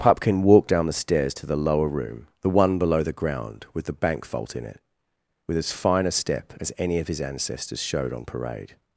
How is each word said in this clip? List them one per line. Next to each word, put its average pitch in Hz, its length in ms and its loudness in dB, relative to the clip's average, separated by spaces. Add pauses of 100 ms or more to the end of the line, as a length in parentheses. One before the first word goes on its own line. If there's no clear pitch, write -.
Pupkin 101 400 4
walked 101 280 8
down 85 180 2
the 80 60 -2
stairs 71 420 0
to - 120 -14
the 73 120 -2
lower 76 320 2
room, 58 380 -8 (120)
the - 80 -2
one 95 300 4
below 82 260 2
the 78 100 -2
ground 58 600 -6
with 78 120 -6
the 80 60 -4
bank 78 320 -2
vault 57 300 -8
in 60 100 -6
it, 53 160 -14 (680)
with 85 80 -2
as 82 160 -2
fine 92 340 2
a 87 60 0
step - 480 -4
as 80 180 -6
any 87 220 0
of 78 80 -6
his 78 120 -6
ancestors 67 640 -8
showed 65 300 -4
on 60 120 -10
parade. 60 520 -10 (200)